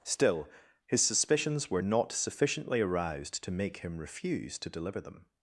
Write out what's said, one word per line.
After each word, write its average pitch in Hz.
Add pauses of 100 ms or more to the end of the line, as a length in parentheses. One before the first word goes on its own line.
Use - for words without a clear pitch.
Still, 85 (400)
his -
suspicions 151
were 90
not 104
sufficiently -
aroused 87
to -
make 92
him 85
refuse 78
to -
deliver 90
them. - (160)